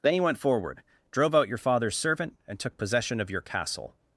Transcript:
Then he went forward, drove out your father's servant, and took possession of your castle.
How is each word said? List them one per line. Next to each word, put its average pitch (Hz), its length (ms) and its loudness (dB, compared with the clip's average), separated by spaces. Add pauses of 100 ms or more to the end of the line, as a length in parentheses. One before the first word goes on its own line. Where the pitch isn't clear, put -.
Then 151 120 4
he 180 60 2
went 170 180 2
forward, 101 460 0 (300)
drove 151 240 2
out 139 120 6
your 113 100 -6
father's 117 420 0
servant, 160 400 -2 (100)
and 104 120 -10
took - 180 -8
possession 113 420 -2
of 98 100 -4
your 95 120 -4
castle. - 540 -6 (200)